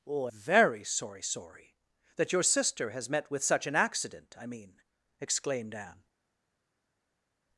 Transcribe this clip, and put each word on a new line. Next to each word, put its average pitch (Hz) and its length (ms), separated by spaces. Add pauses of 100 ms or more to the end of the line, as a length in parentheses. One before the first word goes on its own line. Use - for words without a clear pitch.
"Oh, 139 220
Very 117 560
sorry 98 380
sorry - 540 (400)
that 160 160
your 180 120
sister 147 460
has 117 200
met 147 200
with 139 140
such - 220
an 143 100
accident, 156 640
I 117 80
mean," 110 360 (380)
exclaimed 123 540
Anne. 101 300 (1500)